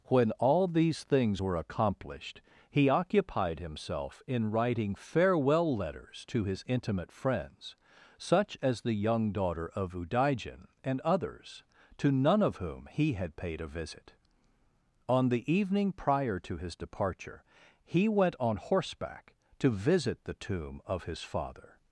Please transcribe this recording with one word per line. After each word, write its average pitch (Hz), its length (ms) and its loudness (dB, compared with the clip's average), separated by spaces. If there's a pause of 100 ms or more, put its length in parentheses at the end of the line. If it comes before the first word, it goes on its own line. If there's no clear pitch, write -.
When 123 280 4
all 160 340 2
these 165 360 0
things 113 380 2
were 95 160 0
accomplished, 82 840 -4 (280)
he 139 200 4
occupied 135 720 0
himself 76 680 -8
in 113 240 0
writing 113 440 0
farewell 160 800 2
letters 76 520 -8
to 113 180 0
his 95 220 -4
intimate 104 440 -2
friends, - 640 -4 (420)
such - 440 0
as 131 200 0
the 117 120 0
young 110 380 2
daughter 87 380 -2
of 92 240 -4
Udaijin 117 720 -2 (160)
and 131 180 -4
others, 160 640 -4 (360)
to 143 120 4
none 143 300 4
of 151 160 2
whom 71 340 -8
he 147 240 0
had 85 220 -6
paid 80 240 -6
a 80 80 -6
visit. 76 460 -10 (920)
On 127 220 2
the 120 220 0
evening 196 400 2
prior 139 480 0
to 90 180 -8
his 85 180 -8
departure - 680 -6 (400)
he 190 240 2
went 196 320 2
on 113 180 0
horseback - 760 -4 (240)
to 139 120 4
visit 113 560 0
the 82 80 -8
tomb 73 520 -6
of 90 180 -4
his 82 180 -8
father. - 560 -8 (140)